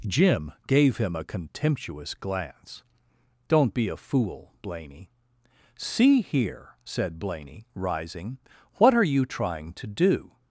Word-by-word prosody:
Jim 110 - +3 0.2
gave 140 -3 +5
him 85 - -2
a 80 - -5
contemptuous 90 - -4
glance. 95 -2 -8 0.6
"Don't 155 -6 +4
be 120 -3 0
a - - -5
fool, 120 -8 -3
Blaney." 80 +1 -11 0.7
"See 265 +2 +5
here," 130 - -3
said 80 0 -4
Blaney, 80 0 -8
rising; 90 +4 -5 0.4
"what 245 +5 +8
are 235 -1 +5
you 140 -7 +2
trying 85 -9 -5
to 115 - -11
do?" 175 - +1
100 Hz, 125 wpm, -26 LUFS, -, 0.7 s, what